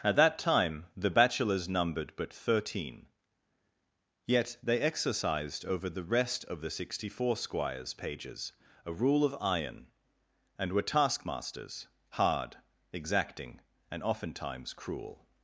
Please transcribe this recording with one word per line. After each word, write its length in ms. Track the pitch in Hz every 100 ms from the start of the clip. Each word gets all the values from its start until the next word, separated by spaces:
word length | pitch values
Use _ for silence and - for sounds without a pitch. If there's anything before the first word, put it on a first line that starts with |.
At 120 | 107
that 240 | 101 156 -
time 460 | 170 139 87 78 85 -
the 140 | 95
bachelors 580 | 87 123 - 113 98 87
numbered 440 | 92 87 78 78
but 180 | - 82
thirteen, 720 | - - 110 101 101 73 55 - _ _ _ _ _ _ _ _ _ _ _
yet 320 | - 123 113 -
they 160 | 117 117
exercised 840 | 147 - - 113 90 78 76 -
over 240 | 92 92 90
the 140 | 85
rest 400 | 85 117 123 -
of 160 | - 87
the 100 | 78
sixty 360 | - 87 - 104
four 300 | - 123 110
squires 560 | - 85 69 65 64
pages 600 | - 82 73 64 55 - _ _ -
a 60 | 85
rule 320 | 85 127 147
of 140 | 143 135
iron, 480 | 101 87 69 55 - _ _ _ _ _ _ -
and 160 | 95
were 80 | 98
taskmasters, 1040 | - 151 139 - - 65 - 64 52 - - _ _
hard, 460 | - 95 73 62 - _ _ _
exacting, 680 | 92 76 98 - - 64 58 _ _ _
and 100 | 85
oftentimes 680 | 95 113 87 73 73 64 62
cruel. 540 | - - 71 53 50 _ _